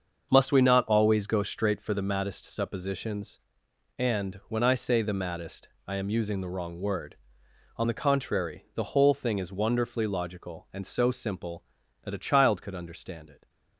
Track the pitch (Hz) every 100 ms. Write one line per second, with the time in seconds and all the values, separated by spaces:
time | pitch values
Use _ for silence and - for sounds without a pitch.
0 | _ _ _ 131 - 135 127 127 120 107
1 | 107 110 101 107 98 - 110 107 - 101
2 | 98 98 98 - - - 98 95 92 95
3 | 113 104 101 - _ _ _ _ _ -
4 | 127 107 98 92 - 110 120 127 - 117
5 | 107 98 92 87 82 - - _ - 98
6 | 98 113 107 98 90 92 85 85 101 92
7 | 76 - _ _ _ _ _ - 117 110
8 | 143 139 - 101 85 82 _ - 104 135
9 | 143 139 120 101 90 95 107 120 120 117
10 | 107 95 87 90 90 82 _ 98 98 -
11 | 123 123 110 95 87 85 _ _ _ _
12 | - 95 - 139 131 104 - 90 85 85
13 | - 82 78 78 _ _ _